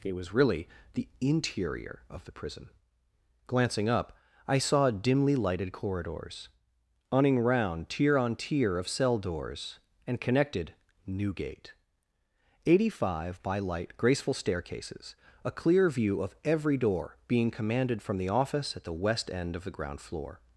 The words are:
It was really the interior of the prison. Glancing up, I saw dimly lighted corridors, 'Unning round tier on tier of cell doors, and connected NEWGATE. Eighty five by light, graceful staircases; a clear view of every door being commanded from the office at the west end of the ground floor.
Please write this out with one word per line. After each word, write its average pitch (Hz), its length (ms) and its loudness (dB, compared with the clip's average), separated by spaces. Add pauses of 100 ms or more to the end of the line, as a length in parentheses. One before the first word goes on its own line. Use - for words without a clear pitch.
It 98 100 -4
was 90 200 -8
really 110 340 2 (260)
the - 140 -4 (120)
interior 95 880 -2
of - 160 -14
the - 60 -16
prison. - 380 -12 (800)
Glancing 117 420 0
up, 113 280 0 (300)
I 139 100 2
saw 139 320 4
dimly 131 460 2
lighted 92 360 0
corridors, 87 800 -8 (640)
'Unning 135 280 4
round 110 500 2
tier 147 280 2
on 120 180 0
tier 113 420 0
of 92 100 -4
cell 123 300 2
doors, 78 600 -6 (260)
and 127 140 -4
connected 123 540 0 (320)
NEWGATE. 95 680 -6 (960)
Eighty 175 460 4
five 85 300 -6
by 95 160 -2
light, 90 380 -4
graceful 131 380 2
staircases; - 840 -6 (280)
a - 80 -4
clear 185 360 4
view 110 340 2
of 98 220 -8
every 151 320 2
door 95 400 0 (100)
being 117 240 2
commanded 117 520 -2
from 101 160 -2
the 92 100 -2
office 135 480 0
at - 80 -12
the 87 80 -8
west 101 380 -2
end 87 260 -4
of 90 80 -8
the 95 60 -8
ground 73 300 -8
floor. 73 400 -10 (160)